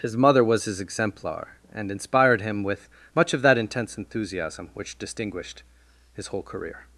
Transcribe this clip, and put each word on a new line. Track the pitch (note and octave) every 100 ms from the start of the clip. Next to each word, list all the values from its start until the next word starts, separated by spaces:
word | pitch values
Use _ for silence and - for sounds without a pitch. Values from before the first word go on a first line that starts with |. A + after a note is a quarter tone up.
His | B2 A2+
mother | C3+ C3
was | A2+ A2+
his | A2 F#2
exemplar, | F#2+ - A2 - F2+ D#2 - - _
and | G#2+ G2+
inspired | G2+ - C3 C3 A#2
him | G#2+ G#2
with | G2 G2+ - _ -
much | D#3 E3+
of | C#3+
that | C3+ B2
intense | G#2+ B2+ A2 -
enthusiasm | G2 A2+ G2 F#2 D#2+ - E2
which | G2+ G2 -
distinguished. | G#2 - G#2+ F2+ - - - _ _ _ _
his | - -
whole | G2
career. | - G2 E2 - -